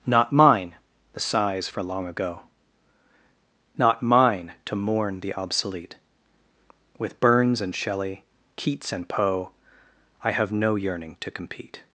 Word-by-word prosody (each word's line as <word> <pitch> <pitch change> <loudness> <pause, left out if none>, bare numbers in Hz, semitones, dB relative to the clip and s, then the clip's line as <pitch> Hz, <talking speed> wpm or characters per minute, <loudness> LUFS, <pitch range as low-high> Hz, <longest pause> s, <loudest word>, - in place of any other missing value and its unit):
Not 120 -1 +4
mine 140 - +6 0.4
the - - -12
sighs 95 -3 0
for 100 - -6
Long 95 0 -6
Ago; 85 0 -6 1.3
Not 115 0 +4
mine 120 -8 +4
to 105 - -4
mourn 105 -1 -2
the 100 +1 -6
obsolete; 95 -1 -3 1.0
With - - -7
Burns 120 -1 +5
and 90 -2 -5
Shelley, 95 -2 -4 0.3
Keats 145 -1 -4
and 90 - -6
Poe 95 -3 -1 0.7
I - - 0
have 105 -1 0
no 105 0 +1
yearning 90 -5 -5
to - - -7
compete. - - -12
100 Hz, 130 wpm, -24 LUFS, 95-115 Hz, 1.3 s, mine